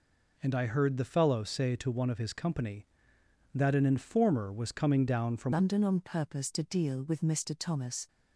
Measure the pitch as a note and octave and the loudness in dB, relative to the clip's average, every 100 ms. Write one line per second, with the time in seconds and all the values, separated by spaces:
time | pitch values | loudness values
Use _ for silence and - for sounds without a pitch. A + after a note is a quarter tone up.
0 | _ _ _ _ C#3 B2+ B2 C3 C#3 C3 | _ _ _ _ -2 0 0 2 0 0
1 | A#2+ E3+ D#3 A#2+ G#2 - C3 B2 C3 A#2+ | -2 2 4 2 -2 -2 -2 -2 -2 -2
2 | B2 A2+ A2+ - E3+ D#3 A#2 G2+ - _ | -2 -2 -6 -4 -4 -2 -6 -8 -16 _
3 | _ _ _ _ _ C3 C#3 C#3 C#3 C3 | _ _ _ _ _ 0 2 4 4 2
4 | - A3+ A3+ C3 G2 G#2 A#2 - D3+ C#3 | 2 2 4 2 -2 -6 -8 -2 2 4
5 | C3 A#2+ A#2 A#2 C3 D#3+ F#3+ G3+ G3+ F#3 | 2 0 0 -2 -2 2 2 2 2 0
6 | - E3+ D3+ C#3+ C#3 - D#3 F#3 D3+ C3 | -2 -6 -4 -6 -4 -4 -2 -2 -2 -2
7 | C#3 D#3+ D#3+ D#3 - - - D3+ B2 - | -4 0 0 0 -4 -8 -4 -4 -4 -8
8 | - _ _ | -12 _ _